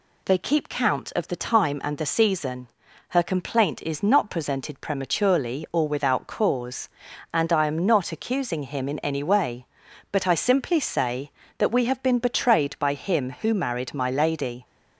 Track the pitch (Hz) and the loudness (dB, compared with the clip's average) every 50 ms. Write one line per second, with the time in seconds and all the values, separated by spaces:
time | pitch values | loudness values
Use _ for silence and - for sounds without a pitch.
0 | _ _ _ _ _ - 190 180 - - 285 294 - - - - 247 202 151 135 | _ _ _ _ _ 2 2 2 2 0 0 0 0 -4 -4 0 0 2 0 0
1 | - - - 180 165 - 180 - - - 233 214 180 147 170 - - 147 147 135 | -4 -4 -4 -4 -2 -2 -6 -6 -2 2 2 4 4 2 -2 -2 -4 -4 -2 -2
2 | 156 - - - 226 208 190 - - 127 127 123 123 _ _ _ _ _ - - | -4 -2 2 2 2 2 2 -2 -2 -6 -6 -6 -10 _ _ _ _ _ -20 -20
3 | _ _ - 180 170 - 190 185 - - - 220 214 165 123 - - 165 156 - | _ _ 2 2 2 4 0 -2 -2 0 2 2 2 2 0 -4 -6 -6 -4 0
4 | - 202 254 285 220 208 - 170 147 - 139 135 - - 135 _ - - 147 135 | 2 4 4 4 2 0 -6 -4 -2 -2 -4 -2 -4 -8 -12 _ -6 -6 -4 -6
5 | 135 - - - 208 196 185 156 127 117 123 147 165 - - 170 156 147 147 143 | -4 -4 -2 0 2 2 2 2 0 -2 -6 -6 -8 -2 0 0 0 0 0 0
6 | - 135 131 - - - - - 220 185 143 123 120 123 127 - - - _ _ | 2 2 2 0 -2 -8 -2 0 0 2 2 0 -4 -8 -10 -12 -14 -16 _ _
7 | - - - - - _ - 165 165 160 170 156 156 151 156 160 175 208 233 202 | -20 -20 -20 -20 -16 _ -2 -2 2 2 2 2 2 2 0 0 2 4 4 4
8 | 180 - 160 - - - 254 277 262 - 170 151 139 120 - 139 131 139 151 - | 2 0 -10 -10 -6 -4 -4 -4 -2 -2 -4 -6 -4 -4 -4 -4 -2 -2 -4 -4
9 | - 147 139 139 143 156 202 208 165 127 120 123 127 _ _ _ _ - - - | -4 -4 -4 -2 0 2 2 2 2 -2 -6 -8 -14 _ _ _ _ -20 -20 -20
10 | _ _ - 196 - 190 175 - - - 254 277 - - 349 311 - - - 151 | _ _ -2 0 2 2 0 2 2 2 2 2 2 0 0 0 0 0 -2 -2
11 | 131 120 123 127 143 - _ _ - - _ _ 214 202 196 247 240 233 262 - | 0 0 -2 -4 -6 -10 _ _ -20 -20 _ _ 0 2 2 2 2 2 -2 0
12 | - 262 247 240 - 240 - - - 254 220 170 143 143 - _ 147 143 143 - | 2 2 2 2 0 -2 -2 0 2 4 4 4 2 -2 -2 _ -2 -2 -2 -2
13 | - - 185 147 127 127 127 - - 220 226 196 143 123 123 123 127 - - 143 | -2 0 0 0 0 -4 -6 -2 0 0 0 0 0 -2 -2 -4 -4 -6 -4 -2
14 | 127 127 131 139 156 165 160 156 143 123 120 123 120 _ _ _ _ _ _ | -2 0 2 2 2 0 0 -2 -4 -6 -6 -8 -14 _ _ _ _ _ _